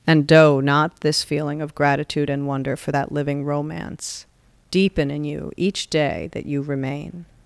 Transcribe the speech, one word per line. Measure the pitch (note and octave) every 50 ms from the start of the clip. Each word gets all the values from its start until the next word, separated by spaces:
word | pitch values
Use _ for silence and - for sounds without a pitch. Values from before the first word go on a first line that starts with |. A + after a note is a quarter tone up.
| _
And | - E3 D#3 C#3+
doe | - D#3+ D#3+ D#3 D3+ C#3+ C3+
not | C3+ C#3+ C#3+ D3 D3+ D#3 _ _
this | - D3+ D3+ - -
feeling | - D3+ C#3+ D#3 C#3+ D3 D#3
of | D#3 D3 _
gratitude | - D3 C#3+ C#3 C#3 D3 - - D3+ D3 C#3
and | C#3 C#3 C#3
wonder | C#3 C#3 C3+ C3 C#3 B2+
for | - - -
that | C#3 C#3 - -
living | - D3 C#3+ C#3+ C#3+ C#3+ C#3
romance | D3 D3 D3 D3 D3+ E3 - - - - - - - - - - _ _ _ _ _ _ _ _ _
deepen | - F#3 G3 F#3+ - - D3 C#3
in | D3 D3 D3+
you | D3 D3 D3 - - -
each | - F3 G3 G3 - - _
day | - D#3 D3 C#3 D#2+ E2 D#2+ D#3+ -
that | - -
you | - C#3+ C#3
remain | C#3 D3 C#3 C3+ C3+ C3 C#3 D3 D3+ E3+ F3 F3 E3+ _ _ _ _